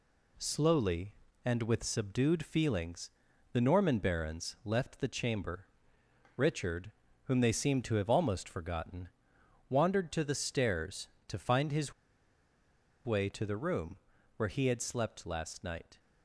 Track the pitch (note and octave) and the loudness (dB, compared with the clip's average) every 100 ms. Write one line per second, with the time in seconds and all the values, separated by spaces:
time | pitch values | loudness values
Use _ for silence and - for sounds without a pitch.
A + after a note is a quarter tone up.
0 | _ _ _ - - - D#3 D#3+ G2 E2+ | _ _ _ -10 -6 2 4 4 4 0
1 | G2+ - - _ B2+ A#2+ A2+ A2+ - - | -4 -14 -20 _ -2 0 2 0 0 -4
2 | G2+ A2 C#3 E3+ D3+ D#3+ D#3 F#2+ E2 F2 | -2 0 2 2 0 0 2 0 -4 -10
3 | - _ _ _ _ B2 B2 F#3 F#3+ A#2 | -16 _ _ _ _ 2 4 6 4 2
4 | F#2+ E2+ D#2 D#2+ - - G2+ A2+ C3+ - | 2 0 -2 -6 -10 -10 -2 -2 -2 -6
5 | C3 - B2 A2 E2 E2+ - _ _ _ | -6 -2 -2 -2 -4 -8 -12 _ _ _
6 | _ _ _ - D3 - F2+ E2+ G2+ _ | _ _ _ 0 0 2 -4 -4 -8 _
7 | _ _ - B2+ A#2+ G#2 C#3+ C3+ - A2 | _ _ 0 4 4 4 2 0 2 0
8 | G2 C#3 D3+ F2+ - F#2+ E2 E2 - F2+ | 4 4 4 -2 -6 -10 -6 -6 -6 -10
9 | F2+ _ _ _ _ _ _ C3 F3 G3 | -12 _ _ _ _ _ _ 2 2 2
10 | F3 - D3 C#3 - - A#2+ E2+ E2+ - | -2 -2 -2 -2 -2 0 2 0 -4 -8
11 | - _ - G2+ - B2+ D3+ D3 C#3+ - | -14 _ -10 -8 0 2 2 -2 -4 -10
12 | _ _ _ _ _ _ _ _ _ _ | _ _ _ _ _ _ _ _ _ _
13 | A#2+ G#2 G2 - G#2 G#2 E3 C#3+ D#2+ F#2+ | -2 0 0 -2 -4 -2 -2 -4 -4 -12
14 | _ _ _ - G#2+ - C3 A#2+ - B2+ | _ _ _ -6 -4 0 0 0 -4 -2
15 | A2 - G2 E2 D#2+ - F#2 E2 - - | -4 -6 -6 -6 -6 -8 -8 -8 -12 -20
16 | _ _ | _ _